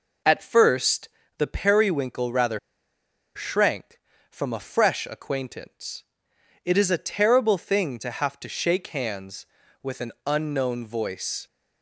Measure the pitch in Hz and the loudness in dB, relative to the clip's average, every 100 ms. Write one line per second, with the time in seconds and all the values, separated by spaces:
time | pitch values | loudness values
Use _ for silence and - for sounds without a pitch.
0 | _ _ 156 151 - 233 196 127 - - | _ _ 2 2 2 6 6 4 -2 -4
1 | - _ _ _ 147 - 196 208 214 151 | -8 _ _ _ -4 0 2 4 2 0
2 | 127 - 123 123 120 110 _ _ _ _ | -4 -4 -2 0 0 -2 _ _ _ _
3 | _ _ _ - - 202 196 101 - _ | _ _ _ -14 -4 2 2 0 -12 _
4 | _ _ _ - 135 110 - - 208 - | _ _ _ -6 -4 -4 -4 2 2 2
5 | - - - 135 131 - - _ - - | -10 -12 -6 -6 -4 -12 -14 _ -14 -14
6 | _ _ _ _ _ _ - 180 185 180 | _ _ _ _ _ _ 0 2 2 0
7 | - - 214 254 220 190 - 202 165 120 | -4 0 4 4 4 0 0 0 0 -4
8 | 127 - 143 - 139 - 175 185 - 147 | -8 -2 -4 -4 -12 -2 0 0 -2 -6
9 | 120 98 95 95 - _ _ _ 135 127 | -4 -6 -10 -16 -20 _ _ _ -8 -6
10 | 120 - - 151 156 143 127 123 110 113 | -8 -6 -2 -2 0 0 0 -2 -4 -4
11 | 104 92 - - - _ _ _ | -4 -4 -8 -8 -12 _ _ _